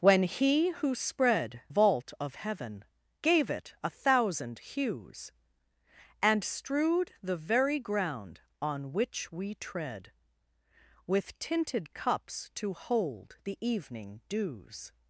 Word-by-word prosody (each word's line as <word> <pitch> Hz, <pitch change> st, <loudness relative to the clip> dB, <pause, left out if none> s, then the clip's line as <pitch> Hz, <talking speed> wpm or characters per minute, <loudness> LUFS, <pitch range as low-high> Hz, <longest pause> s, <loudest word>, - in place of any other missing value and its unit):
when 190 Hz, 0 st, +9 dB
He 275 Hz, -, +4 dB
who 295 Hz, -7 st, -1 dB
spread 220 Hz, -, +2 dB
Vault 180 Hz, -5 st, +4 dB
of 145 Hz, -2 st, -6 dB
heaven 120 Hz, -, -7 dB, 0.4 s
gave 320 Hz, -1 st, +5 dB
it -, -, -5 dB
a -, -, 0 dB
thousand 205 Hz, -, +2 dB
hues 280 Hz, -1 st, -5 dB, 0.9 s
And 215 Hz, -2 st, +6 dB
strewed 320 Hz, +6 st, +1 dB
the 185 Hz, -2 st, -2 dB
very 250 Hz, -, +2 dB
ground 175 Hz, -, -3 dB, 0.2 s
on 140 Hz, -2 st, -4 dB
which 235 Hz, -4 st, -2 dB
we 195 Hz, +5 st, -5 dB
tread 150 Hz, -, -8 dB, 0.9 s
With 195 Hz, +2 st, 0 dB
tinted 330 Hz, -1 st, -2 dB
cups -, -, -2 dB
to 205 Hz, -2 st, -3 dB
hold 170 Hz, -, -2 dB
the 195 Hz, 0 st, -6 dB
evening 120 Hz, -, -5 dB
dews. 190 Hz, -, -5 dB
200 Hz, 115 wpm, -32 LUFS, -, 0.9 s, when